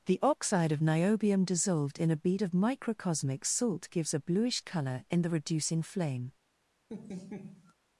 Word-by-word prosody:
The 185 -1 +3
oxide 205 - +3
of 155 - 0
niobium 190 +5 +3
dissolved 165 -6 0
in 165 -1 +2
a 160 - +3
bead 180 +6 -1
of 185 -4 -1
microcosmic 180 - -1
salt 245 -4 0
gives 165 -3 -1
a - - 0
bluish 205 - 0
colour 130 -7 -5
in 175 0 +3
the 175 - -1
reducing 160 0 -1
flame. 135 -8 -5
170 Hz, 145 wpm, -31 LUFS, 155-195 Hz, -, The